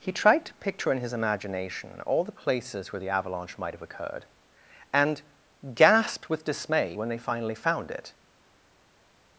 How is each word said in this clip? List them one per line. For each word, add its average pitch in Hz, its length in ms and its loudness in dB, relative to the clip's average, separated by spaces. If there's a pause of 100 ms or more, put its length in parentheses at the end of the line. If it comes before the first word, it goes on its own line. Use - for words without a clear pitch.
He 185 100 -4
tried 233 340 6
to - 100 -14
picture - 360 -2
in 131 60 2
his 123 160 -4
imagination 101 920 -2
all 147 160 2
the 196 80 -6
places 120 600 -4
where 101 80 -6
the 92 100 -4
avalanche 92 500 -2
might 87 160 -4
have 87 80 -14
occurred - 420 -10 (680)
and 147 300 2 (540)
gasped 214 560 6
with - 160 -2
dismay 135 520 0
when 107 140 -4
they 117 80 -2
finally 117 380 -2
found 147 360 -2
it! - 220 -10 (1300)